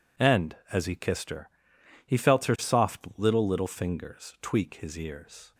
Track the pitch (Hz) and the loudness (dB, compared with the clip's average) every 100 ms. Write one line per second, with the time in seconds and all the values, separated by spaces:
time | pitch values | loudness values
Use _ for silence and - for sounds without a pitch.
0 | _ _ 131 117 80 - _ 98 87 87 | _ _ 4 4 0 -10 _ -2 -2 -4
1 | - 90 - 78 - _ _ _ _ - | -4 -4 -6 -12 -12 _ _ _ _ -20
2 | _ 123 - 131 - 117 - 123 107 - | _ 2 4 4 2 -2 2 2 2 -2
3 | - - 107 113 104 92 92 - 90 87 | -16 0 2 4 2 0 -2 -4 -4 -4
4 | 73 - - _ - 113 - - 80 80 | -8 -16 -20 _ -2 -2 -2 -10 -12 -8
5 | 80 71 - - - | -10 -10 -16 -20 -20